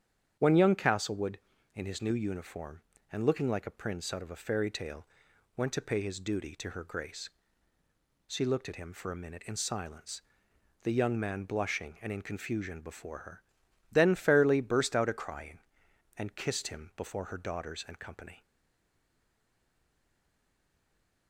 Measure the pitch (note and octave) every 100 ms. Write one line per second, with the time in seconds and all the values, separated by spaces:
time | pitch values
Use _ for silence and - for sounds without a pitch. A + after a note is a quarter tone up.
0 | _ _ _ _ D3+ D#3+ F#3+ F#3+ C3 G#2
1 | - G2+ G2 G2 _ _ _ A2 G2 F#2+
2 | A2 A#2 G#2 F#2 - - D2+ D#2+ _ _
3 | _ G#2 A#2+ D#3+ C3+ G#2 - - A2 F2
4 | - F#2 E2+ E2+ - G#2+ G#2+ - E2 D2+
5 | - _ _ _ _ - B2+ - - G#2+
6 | G2+ F#2 F#2+ G2+ D#2 D#2 G2+ F2+ E2 F2
7 | D2 - - _ _ _ _ _ _ _
8 | _ _ _ - B2+ C3 - F2 E2+ F2
9 | F#2 F2 E2+ F2 - G#2+ - G#2+ E2 D2+
10 | - - _ _ _ _ _ _ A#2 A#2+
11 | A#2+ A#2 G#2 G2 F#2+ G#2 G2+ - D2+ D#2
12 | A2+ G2+ - G#2 - A2 F#2+ E2 D#2+ -
13 | E2 D2+ - F2 _ _ _ _ _ D3+
14 | F3 F3+ - D3 C#3+ C#3 A#2 A#2+ C3 A#2+
15 | A2+ A2+ - D2+ D#2 F2 _ _ _ _
16 | _ - G#2 - - C3 - D#2 D#2 -
17 | - G2+ F#2 F#2 F#2 F2 D#2+ E2 - E2+
18 | - - E2+ - _ _ _ _ _ _
19 | _ _ _ _ _ _ _ _ _ _
20 | _ _ _ _ _ _ _ _ _ _
21 | _ _